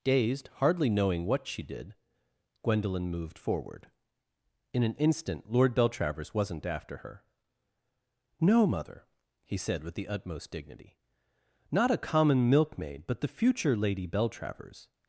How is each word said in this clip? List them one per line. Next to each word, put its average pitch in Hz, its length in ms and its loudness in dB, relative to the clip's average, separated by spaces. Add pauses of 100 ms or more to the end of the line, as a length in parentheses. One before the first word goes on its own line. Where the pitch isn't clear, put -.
Dazed, 131 520 0
hardly 160 340 2
knowing 98 360 2
what 120 220 -2
she - 160 -10
did, 73 320 -10 (680)
Gwendolen 95 460 0
moved 85 280 -6
forward. 73 520 -4 (840)
In 123 100 0
an 113 140 0
instant 147 540 -2
Lord 123 240 4
Beltravers 78 600 -2
wasn't 95 320 -2
after 80 320 -6
her. - 260 -16 (1160)
"No, 214 260 6
mother," 90 400 -4 (380)
he - 120 -6
said, 90 260 -2
with 82 120 -8
the 98 140 -8
utmost 90 420 -8
dignity. 73 480 -12 (720)
"Not 226 200 2
a 220 80 0
common 139 520 4
milkmaid, 85 560 0
but - 140 -4
the 135 80 -2
future 214 480 0
Lady 101 300 0
Beltravers." - 840 -6 (180)